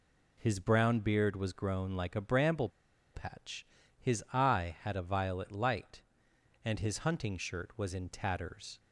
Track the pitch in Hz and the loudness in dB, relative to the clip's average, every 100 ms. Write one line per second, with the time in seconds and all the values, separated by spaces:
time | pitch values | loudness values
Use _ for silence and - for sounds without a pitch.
0 | _ _ _ _ 117 98 101 110 117 120 | _ _ _ _ 0 0 4 6 6 4
1 | 107 104 104 95 95 - 101 95 95 92 | 4 4 4 2 -4 -2 -2 0 -2 -2
2 | 90 107 98 127 151 160 110 _ _ _ | -2 -4 0 2 2 2 -4 _ _ _
3 | _ - - - - - - _ _ _ | _ -10 -10 -12 -14 -14 -14 _ _ _
4 | - 110 - 127 135 107 85 78 104 98 | 0 0 0 2 4 4 0 -6 -4 -4
5 | 87 98 95 92 - 101 123 107 - - | 0 0 0 -2 -6 -2 0 -2 -6 -20
6 | _ _ _ _ _ _ 113 104 104 101 | _ _ _ _ _ _ -4 0 -2 0
7 | 160 165 107 92 - 90 - - 98 92 | -2 -2 -4 -4 -6 -6 -8 -6 -4 -4
8 | 90 - 101 87 85 - - - _ | -8 -4 -2 -2 -6 -10 -16 -18 _